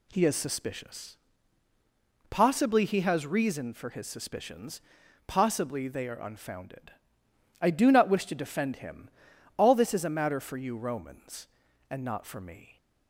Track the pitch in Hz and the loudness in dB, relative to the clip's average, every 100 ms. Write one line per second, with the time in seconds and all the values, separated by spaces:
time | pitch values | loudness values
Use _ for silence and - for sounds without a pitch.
0 | _ 185 165 135 139 - 110 95 - - | _ 2 2 2 -4 -4 -6 -10 -14 -16
1 | - - _ _ _ _ _ _ _ _ | -18 -20 _ _ _ _ _ _ _ _
2 | _ _ _ - 233 277 277 220 202 202 | _ _ _ 4 4 6 4 4 4 2
3 | 180 170 143 202 226 147 123 110 123 - | 2 0 0 0 0 -2 -6 -8 -10 -10
4 | 104 113 - 107 - 80 120 - _ _ | -10 -10 -10 -10 -10 -14 -14 -14 _ _
5 | _ _ - 190 220 - 147 139 131 135 | _ _ -4 2 2 2 -4 -4 -6 -6
6 | 123 117 104 107 - 92 90 - - _ | -6 -6 -10 -10 -12 -12 -12 -18 -20 _
7 | _ _ _ _ _ _ 170 160 247 269 | _ _ _ _ _ _ -2 6 8 8
8 | 190 190 - 147 143 - 139 123 92 76 | 6 2 0 -8 -6 -4 -4 -6 -12 -14
9 | - _ - _ _ - 214 247 233 196 | -20 _ -20 _ _ 4 6 6 2 0
10 | 165 156 151 139 - 131 131 117 123 117 | -2 -2 -2 -2 -6 -8 -6 -6 -6 -6
11 | 78 67 - - - _ _ _ _ 135 | -10 -20 -16 -18 -18 _ _ _ _ -8
12 | 123 107 - 113 90 82 - _ _ _ | -6 -6 -8 -14 -14 -16 -20 _ _ _